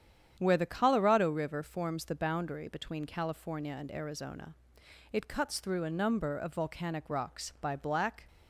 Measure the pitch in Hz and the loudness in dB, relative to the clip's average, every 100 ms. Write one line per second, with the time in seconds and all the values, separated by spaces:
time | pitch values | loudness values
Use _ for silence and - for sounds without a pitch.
0 | - - - - 185 175 170 - 254 254 | -20 -20 -20 0 4 4 2 4 6 6
1 | 196 220 170 151 147 147 147 180 170 160 | 6 6 6 2 -2 -4 -6 -4 -2 -4
2 | - 151 160 165 170 151 156 151 - 156 | -4 -2 0 0 -2 -6 -8 -10 -8 -6
3 | 147 - 160 156 - 156 147 135 143 156 | -6 -2 -4 -4 -6 -4 -4 -6 -6 -6
4 | 151 151 135 139 156 160 - - - - | -6 -6 -8 -8 -12 -16 -20 -20 -20 -20
5 | - 214 - - 277 - 190 185 160 165 | -4 -4 -2 -2 -2 -2 -2 0 0 2
6 | 214 226 151 147 - 170 160 - 175 156 | 2 2 0 -2 -4 -2 -2 -2 -4 -4
7 | - 143 123 - - - 147 143 147 151 | -2 -2 -2 -8 -10 -4 -4 -2 0 2
8 | 208 - - - | 0 -4 -20 -20